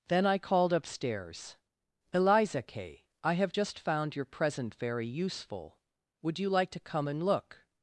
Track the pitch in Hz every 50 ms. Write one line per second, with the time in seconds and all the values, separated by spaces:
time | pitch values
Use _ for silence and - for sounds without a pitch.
0 | _ - 175 180 202 196 196 190 - - 196 180 180 175 175 165 - - - -
1 | - 123 110 101 90 82 82 - - - - _ _ _ _ _ _ _ _ _
2 | _ _ - 180 185 190 202 220 220 - - 135 113 - - 113 92 82 71 -
3 | _ _ _ _ - 156 170 175 202 180 - 208 208 202 - - - 180 156 151
4 | 151 151 - 143 131 _ - - 165 151 - - 123 110 - _ 127 120 120 120
5 | 113 117 123 156 185 190 - - - _ 104 92 78 80 _ _ _ _ _ _
6 | _ _ _ _ - 160 160 - 196 196 190 185 185 - - 170 _ - - 156
7 | 143 143 143 151 170 196 185 117 _ _ - - _ _ _ _